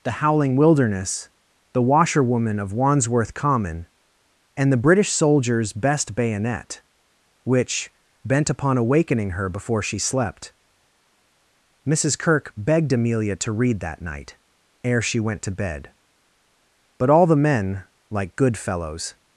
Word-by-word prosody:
the - - -3
"Howling 150 -3 +1
Wilderness," 130 - +2 0.4
the 125 - +1
"Washerwoman 125 -6 +2
of 100 -1 -7
Wandsworth 120 -3 +1
Common," 100 - -2 0.7
and 135 0 +3
the 125 0 0
"British 185 +6 +5
Soldier's 120 - +2
best 135 -1 -1
Bayonet," 115 -1 -4 0.6
which, 125 0 -1 0.3
bent 145 +3 +1
upon 135 -2 0
awakening 120 - +1
her 95 +1 -4
before 105 +3 -4
she 105 0 -4
slept, 85 - -3 1.3
Missus 150 -1 +1
Kirk 160 -5 0
begged 150 +7 0
Amelia 115 -4 0
to 115 - -3
read 115 -2 -1
that 80 -2 -9
night 75 -5 -12 0.5
ere 120 -1 +1
she 115 +2 -1
went 110 -1 -4
to 105 - -5
bed. 90 -7 -8 1.1
But 125 +2 +1
all 160 +5 +8
the 165 -3 +4
men, 100 -10 0 0.3
like 100 -4 -6
good 130 -6 +2
fellows 85 -5 -7
120 Hz, 130 wpm, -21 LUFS, 105-145 Hz, 1.3 s, all